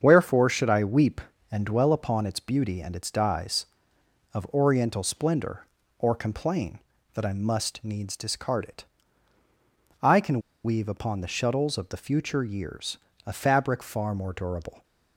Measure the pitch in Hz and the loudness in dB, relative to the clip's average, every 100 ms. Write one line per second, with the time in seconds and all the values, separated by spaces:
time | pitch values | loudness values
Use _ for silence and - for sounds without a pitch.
0 | 135 175 - 127 127 - 117 107 101 127 | 10 8 8 2 2 2 2 2 4 4
1 | 143 - - _ _ 107 101 110 143 156 | 4 2 -14 _ _ -4 -2 2 2 2
2 | - 110 101 - - 135 120 90 78 87 | 0 -2 -2 -6 -4 -2 -2 -4 -8 -10
3 | - 107 107 82 78 - - _ _ _ | -6 0 0 0 -4 -6 -6 _ _ _
4 | _ _ _ 110 - 143 143 127 117 107 | _ _ _ -8 -2 2 4 4 2 -2
5 | - - 151 156 - - - _ _ _ | -4 -2 0 0 -4 -10 -18 _ _ _
6 | 117 117 107 104 156 180 95 - _ _ | 0 0 -4 -4 -4 -2 -6 -10 _ _
7 | _ - 104 98 107 110 - - 110 104 | _ -6 -4 -2 -2 -2 -4 -8 -8 -8
8 | 101 - 110 - - 120 - - - _ | -8 -8 -8 -6 -4 -4 -4 -14 -20 _
9 | _ _ _ _ _ _ _ _ _ _ | _ _ _ _ _ _ _ _ _ _
10 | 131 185 202 127 - _ 117 113 107 98 | 4 4 4 -2 -4 _ -2 -2 -2 -4
11 | 113 101 87 - 120 131 147 123 92 92 | -4 -4 -6 -2 0 0 -2 -4 -8 -10
12 | - 147 - 143 120 101 87 - - - | -2 -2 0 -4 -2 -4 -8 -8 -12 -12
13 | _ _ - - 139 139 135 123 - 113 | _ _ -12 0 4 4 4 -4 -4 -4
14 | 104 101 95 90 90 87 - - _ _ | -2 -2 -4 -4 -4 -4 -8 -16 _ _
15 | _ | _